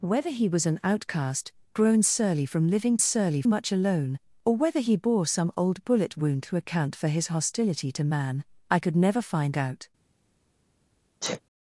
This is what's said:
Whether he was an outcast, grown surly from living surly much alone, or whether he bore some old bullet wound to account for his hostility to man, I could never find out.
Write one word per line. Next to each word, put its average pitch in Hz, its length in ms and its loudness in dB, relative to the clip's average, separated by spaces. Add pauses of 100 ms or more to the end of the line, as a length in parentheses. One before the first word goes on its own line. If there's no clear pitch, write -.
Whether 254 300 -2
he 233 180 2
was 165 160 2
an 160 180 2
outcast, 156 680 -2 (240)
grown 220 260 4
surly 180 460 2
from 165 240 2
living 220 260 2
surly 170 480 0
much 214 260 0
alone, 180 460 0 (260)
or 233 120 2
whether 311 240 0
he 226 160 2
bore 208 320 0
some 170 280 0
old 180 280 0
bullet 226 340 0
wound 147 260 0
to - 120 -6
account 160 400 -2
for 160 120 -4
his 156 200 0
hostility 165 640 -2
to 151 120 -4
man, 143 400 -2 (280)
I 175 80 4
could 165 160 -2
never 202 260 4
find 143 340 -2
out. 135 320 -4 (1800)